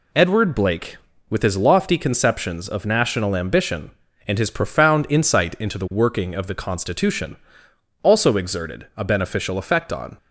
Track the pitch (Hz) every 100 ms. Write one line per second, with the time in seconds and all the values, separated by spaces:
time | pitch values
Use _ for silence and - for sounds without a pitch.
0 | _ - 180 226 214 117 98 85 - -
1 | _ _ _ 107 110 95 117 185 - 170
2 | 139 123 120 110 - 85 87 101 104 113
3 | 120 120 104 95 90 180 - 82 67 _
4 | _ _ - 104 107 - 104 - 156 156
5 | 143 151 160 104 87 - 107 95 92 98
6 | 117 117 90 90 92 95 - 87 - 85
7 | 104 - 76 65 _ - _ _ _ _
8 | 175 208 147 101 90 87 80 58 - -
9 | 101 101 92 101 - 95 - 170 - 73
10 | 62 - _